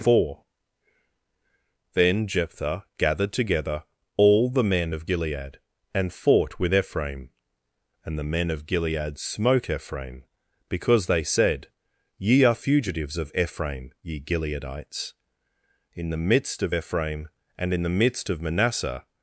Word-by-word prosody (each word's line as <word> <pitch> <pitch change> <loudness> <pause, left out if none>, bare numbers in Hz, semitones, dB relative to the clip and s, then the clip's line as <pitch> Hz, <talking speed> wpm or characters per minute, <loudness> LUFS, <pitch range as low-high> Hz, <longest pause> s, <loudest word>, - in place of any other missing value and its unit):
Four 120 -12 +3 1.5
Then 90 +5 +4
Jephthah 90 -4 -3
gathered 100 +6 +1
together 80 - -1 0.3
all 105 +4 +7
the 130 0 +2
men 90 -6 +1
of 80 +2 -7
Gilead, 75 -7 -3 0.4
and 95 -3 0
fought - - +3
with 90 0 +1
Ephraim; 70 -8 -1 0.7
and 80 -1 -6
the 75 0 -4
men 85 +1 0
of 75 -1 -5
Gilead 80 -4 -2
smote 125 +3 +1
Ephraim, 65 -2 -7 0.4
because 105 +2 +2
they 80 -2 +2
said: - - +2 0.5
'Ye 125 +8 +5
are 120 -2 +7
fugitives 95 - 0
of 80 -3 -5
Ephraim, 75 -7 -3
ye 80 -3 -7
Gileadites, 75 -2 -5 0.8
in 85 -1 -6
the 80 0 -3
midst 80 - +2
of - - 0
Ephraim, 75 0 -3 0.3
and 90 0 -3
in 85 -1 0
the 85 +2 -1
midst 120 -1 +2
of 85 -4 -2
Manasseh.' 85 - 0
85 Hz, 130 wpm, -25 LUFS, 75-100 Hz, 1.5 s, all